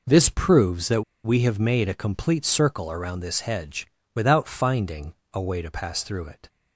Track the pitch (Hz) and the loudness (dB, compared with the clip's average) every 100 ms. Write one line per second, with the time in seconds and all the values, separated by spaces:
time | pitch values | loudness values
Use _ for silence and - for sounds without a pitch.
0 | - 156 - - - 160 95 90 - 113 | 6 6 6 2 4 6 6 0 -2 -2
1 | 110 _ 113 120 120 104 113 123 98 - | -2 _ 0 2 2 0 0 2 0 -2
2 | 107 95 - 165 - - 147 - 82 85 | -4 -2 -2 -2 0 2 2 0 -8 -8
3 | 90 90 87 - - 107 76 - - _ | -6 -8 -6 -6 -4 -6 -6 -12 -14 _
4 | _ - 113 156 - - 127 127 92 76 | _ -2 2 2 0 -2 -2 0 -4 -8
5 | 76 - _ 98 92 90 82 - 90 85 | -12 -16 _ -6 -4 -4 -6 -8 -8 -8
6 | - 98 78 - - _ _ | -8 -8 -8 -14 -20 _ _